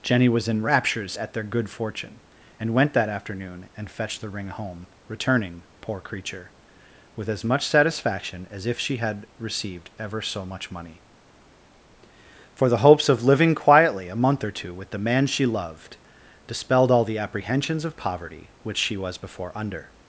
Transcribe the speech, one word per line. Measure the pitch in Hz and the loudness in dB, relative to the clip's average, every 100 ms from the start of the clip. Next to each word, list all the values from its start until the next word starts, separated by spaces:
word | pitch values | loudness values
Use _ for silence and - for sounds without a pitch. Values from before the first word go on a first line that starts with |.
Jenny | - 123 123 | 2 4 6
was | 117 104 | 4 0
in | 110 | -2
raptures | 113 143 - 117 98 - | 2 2 2 -4 -6 -8
at | 107 | -8
their | 117 | -8
good | 107 117 107 | -4 -4 -4
fortune, | - 110 - - - _ - - - | -6 -6 -6 -14 -18 _ -20 -20 -8
and | 113 | 0
went | 117 147 | 2 4
that | 135 107 | 2 0
afternoon | 101 - 98 95 90 92 - | -4 -6 -10 -10 -12 -14 -12
and | 104 | -12
fetched | - 107 - | -8 -8 -6
the | 107 | -8
ring | 101 98 | -8 -10
home, | 87 104 87 90 - - | -10 -10 -12 -18 -20 -16
returning, | 107 - 127 95 85 - - | -4 2 2 0 -12 -18 -14
poor | - 98 | -8 -8
creature, | - 101 - 95 90 - - - - - - - | -8 -10 -10 -12 -16 -20 -20 -20 -20 -20 -16 -8
with | 101 | -4
as | 104 | -2
much | 113 135 - | 0 0 4
satisfaction | 151 151 156 120 95 - 90 92 | 4 4 2 -4 -4 -8 -12 -12
as | 101 104 | -6 -4
if | 117 | -4
she | - 127 | -4 -2
had | 113 101 101 - | -4 -4 -12 -10
received | 113 - 101 87 - - | -8 -6 -8 -10 -16 -12
ever | 107 110 | -8 -6
so | - 104 | -6 -8
much | 92 95 - | -8 -10 -10
money; | 90 85 80 - - _ - - _ _ _ _ - - - - - - | -12 -12 -18 -20 -20 _ -20 -20 _ _ _ _ -20 -20 -20 -20 -20 -20
for | - 131 | 0 2
the | 117 | 6
hopes | 135 151 - | 8 8 6
of | 120 | 4
living | 120 139 165 | 4 6 4
quietly | 151 - 147 165 98 90 | 4 8 8 8 0 -6
a | 104 | 0
month | 127 139 | 2 2
or | 107 | -2
two | - 92 | -6 -12
with | 87 95 | -12 -8
the | 104 | -4
man | 110 127 139 | 0 2 2
she | - 131 | 0 0
loved, | 110 85 78 - - - - - - - | 0 -6 -12 -20 -20 -20 -20 -20 -20 -12
dispelled | - - 127 131 | -12 2 4 6
all | 123 | 4
the | 110 110 | 4 -2
apprehensions | 104 104 98 135 139 160 | -4 -6 -2 -2 0 -4
of | 151 | -6
poverty | - 98 90 82 80 82 - | -4 -6 -4 -10 -16 -20 -12
which | 110 101 | -6 -4
she | - 101 | -2 -2
was | 92 - | -6 -8
before | 95 - 90 104 | -14 -10 -10 -6
under. | 107 87 - - | -6 -8 -12 -20